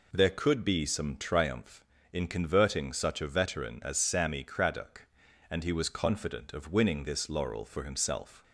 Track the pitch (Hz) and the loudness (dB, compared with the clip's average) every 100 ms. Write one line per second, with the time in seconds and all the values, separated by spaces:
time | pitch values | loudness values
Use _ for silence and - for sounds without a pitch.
0 | _ 92 95 - 147 139 101 90 73 - | _ 4 4 6 2 4 2 2 0 -2
1 | 73 65 - 85 76 62 - - _ _ | -4 -6 2 4 4 -2 -12 -20 _ _
2 | _ 90 87 90 80 92 104 90 69 67 | _ -4 -2 -2 4 6 6 2 -4 -2
3 | 82 - 76 80 92 - 60 58 67 - | -2 -2 -2 0 0 -2 -8 -8 -6 -2
4 | - 90 80 71 65 - 87 64 - - | 0 2 0 -2 -6 0 0 0 -12 -16
5 | - _ - _ - 85 82 82 80 - | -20 _ -20 _ -8 -4 0 0 -2 0
6 | 85 104 - 62 - 73 76 98 110 73 | 0 0 -4 -8 -10 -12 0 2 4 2
7 | 69 71 - 76 67 53 55 - 69 67 | -4 -6 -2 -2 -2 -4 -8 -8 -6 -4
8 | - 58 - - _ | -2 -2 -6 -20 _